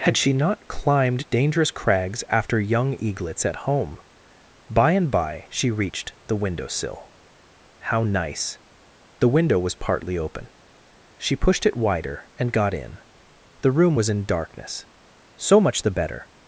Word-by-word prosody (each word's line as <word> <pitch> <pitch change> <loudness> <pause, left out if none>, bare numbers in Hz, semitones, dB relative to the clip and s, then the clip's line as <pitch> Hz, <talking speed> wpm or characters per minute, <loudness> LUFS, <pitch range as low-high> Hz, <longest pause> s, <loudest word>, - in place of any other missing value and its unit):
Had - - +4
she 135 - +4
not 155 +10 0
climbed 135 -1 +1
dangerous 150 +6 +3
crags 95 +1 0
after 115 0 +1
young 115 +6 +1
eaglets 95 -7 -3
at - - -4
home? 140 - -1 0.7
By 165 - +5
and 180 -7 +2
by - - -2
she 130 - +1
reached 105 -6 -3
the 110 - -1
window 100 -6 -4
sill. - - -6 0.6
How 115 - -1
nice! 95 -9 -2 0.6
the 125 - +5
window 155 - +4
was 90 0 -2
partly 90 +2 -3
open. 80 -2 -7 0.7
She - - 0
pushed - - +2
it - - 0
wider - - -2
and 120 -1 -1
got 105 -4 +2
in. 70 -9 -8 0.6
The 135 - +4
room 170 +3 +5
was 110 -5 +2
in 105 -1 -1
darkness. 85 -5 -5 0.5
So 200 +2 +7
much 200 - +3
the 110 - +1
better. 85 -4 -5
115 Hz, 155 wpm, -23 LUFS, 95-135 Hz, 0.7 s, So